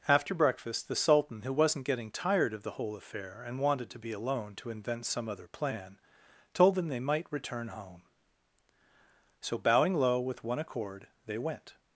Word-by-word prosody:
After 145 +5 +5
breakfast, 130 -8 +1
the - - -3
Sultan, 150 -8 +4
who 130 +1 -3
wasn't 150 -2 +3
getting 120 -5 -1
tired 180 - +2
of 105 -1 -8
the - - -5
whole 105 -1 -5
affair 100 +2 -10
and 125 +2 -6
wanted 140 -4 +1
to 120 - -12
be 115 0 -7
alone 110 -1 -3
to 115 - -8
invent 115 +2 -5
some 115 -1 -1
other 105 -3 -8
plan, 95 +1 -5 0.5
told 185 +1 +8
them 180 -3 0
they 130 -5 -3
might 150 +6 -1
return 125 -5 -5
home. 95 -5 -12 1.4
So, - - -2
bowing 120 +11 +5
low 125 -6 +3
with 125 0 -4
one 120 +4 -2
accord, 105 -10 -6 0.2
they - - -4
went. - - -6
125 Hz, 180 wpm, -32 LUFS, 110-145 Hz, 1.4 s, told